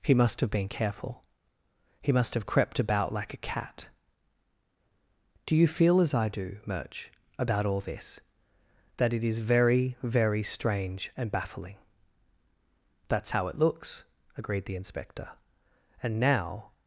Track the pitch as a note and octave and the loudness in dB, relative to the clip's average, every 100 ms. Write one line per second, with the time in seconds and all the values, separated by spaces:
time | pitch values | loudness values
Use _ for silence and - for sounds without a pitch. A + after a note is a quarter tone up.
0 | - B2 A#2+ - A2 G#2 G2 - G#2+ - | 4 6 6 2 0 0 -2 -2 -2 -2
1 | - A#2 _ _ _ _ _ _ _ _ | -10 -10 _ _ _ _ _ _ _ _
2 | - B2+ A#2+ A#2 - - A2+ - A2 G#2 | 2 2 2 0 0 2 2 0 0 0
3 | F#2 G#2+ - - - - - - - _ | 0 -4 -6 -10 -6 -6 -8 -14 -20 _
4 | _ _ _ _ _ _ _ _ _ _ | _ _ _ _ _ _ _ _ _ _
5 | _ _ _ _ - D#3 E3 - E3+ F3+ | _ _ _ _ 0 4 4 6 4 6
6 | E3 B2 A2 G#2 F#2 G2+ - F#2 A#1+ - | 4 2 0 -2 -8 -8 -6 -6 -6 -12
7 | - _ _ - A#2+ G#2 G2+ G2 F#2 D#2 | -16 _ _ -6 -2 0 0 -2 -4 -8
8 | - - _ _ _ _ _ _ _ - | -8 -10 _ _ _ _ _ _ _ -2
9 | A#2+ A#2 A2+ A2+ A2 A#2+ A#2+ B2 B2+ B2 | 0 2 0 -2 2 4 6 4 0 -4
10 | B2 A#2+ A2 G#2+ G#2 - A#2 G2+ F#2 F#2 | 0 2 2 2 -2 -2 -2 -2 -4 -6
11 | - - A2+ G2 - - F2+ G2 _ _ | -10 -6 -4 -4 -6 -10 -12 -16 _ _
12 | _ _ _ _ _ _ _ _ _ _ | _ _ _ _ _ _ _ _ _ _
13 | - G#2+ - G#2+ F2+ - D#3+ - - - | -2 -2 0 -2 -2 2 0 0 -10 -12
14 | - _ _ - - G2+ F#2 F#2 F#2 - | -16 _ _ -12 -4 -4 -4 -8 -6 -8
15 | - - - - _ _ _ _ _ - | -10 -12 -12 -16 _ _ _ _ _ -8
16 | A#2+ A2 C3 B2+ E2+ F#2+ - _ | -4 2 2 2 0 -10 -14 _